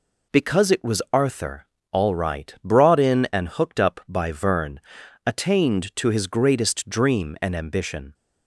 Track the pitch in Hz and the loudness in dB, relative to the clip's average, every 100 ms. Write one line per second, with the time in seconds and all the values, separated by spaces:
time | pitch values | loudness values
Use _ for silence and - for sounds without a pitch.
0 | _ _ _ 143 - 165 196 - 117 101 | _ _ _ 0 2 2 2 2 0 -4
1 | - 131 139 - 71 69 _ _ _ 95 | 0 0 0 -4 -10 -10 _ _ _ 0
2 | 104 87 80 71 - - 92 113 151 160 | 0 0 -4 -4 -12 -16 2 6 6 6
3 | 135 127 127 98 87 - 165 - 95 - | 4 2 0 -2 -4 -4 -4 2 0 0
4 | - 92 82 76 98 90 76 69 _ - | -8 -4 -4 -2 0 0 -2 -10 _ -20
5 | - _ - - 180 196 151 98 90 - | -20 _ -6 -4 -2 0 2 0 -4 -4
6 | 120 110 92 117 135 127 107 - - 107 | -2 -2 -2 0 2 2 0 -4 -6 0
7 | 135 120 80 80 95 87 80 95 87 78 | 0 0 -4 -6 -4 -4 -4 -6 -6 -10
8 | 69 _ _ _ | -12 _ _ _